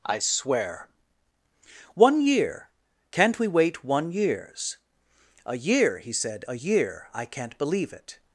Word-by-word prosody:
I - - -1
swear. - - -1 1.0
One 275 +6 +7
year. 445 - +1 0.4
Can't 210 +5 +4
we 230 -2 0
wait 170 -3 +2
one 140 +5 -1
years?" 205 +3 -3 0.7
"A 120 +1 -5
year," 225 - +2
he 115 - -13
said. 110 -2 -3
"A 125 - -6
year. 185 - -1
I 120 - -6
can't 120 -1 -11
believe 150 +7 -2
it. - - -17
170 Hz, 135 wpm, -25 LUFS, -, 1.0 s, One